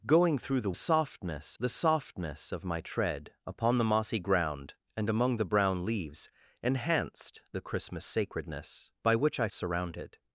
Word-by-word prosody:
Going 165 -2 +6
through 130 +1 0
the 95 -5 0
softness, 95 - +1
the 125 - 0
softness 115 - +1
of - - -6
my 85 -2 -2
tread - - -2
upon 120 +2 +1
the 120 - +3
mossy 110 0 +2
ground 85 -7 0 0.2
and 110 0 0
among 120 +3 +2
the 110 - +1
brown 95 -2 +2
leaves 90 -9 -2 0.3
enhanced 135 +6 0
the - - -5
Christmas - - -3
sacredness - - -2
by 115 0 +5
which 150 0 +1
I 115 - +2
surrounded. 85 -1 -3
110 Hz, 150 wpm, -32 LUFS, 90-125 Hz, 0.3 s, Going